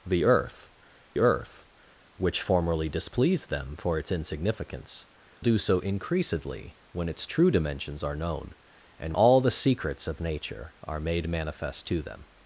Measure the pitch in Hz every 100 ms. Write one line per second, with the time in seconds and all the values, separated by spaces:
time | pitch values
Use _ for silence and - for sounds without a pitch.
0 | 92 90 90 110 - - - _ - -
1 | - - 117 67 - - - _ - _
2 | _ - 87 - - 92 85 80 80 80
3 | - - 147 185 - 71 67 76 90 80
4 | - 87 80 80 92 - 87 - - -
5 | - _ - - 120 110 - 92 98 98
6 | - 180 - 82 69 64 50 - - 87
7 | 82 80 - - 180 104 76 71 - 73
8 | 76 73 82 71 - - _ - - -
9 | - 80 117 131 127 - 139 127 78 67
10 | - 78 82 76 - 52 78 - - 76
11 | 80 85 82 82 78 - 73 - - 85
12 | - 52 - _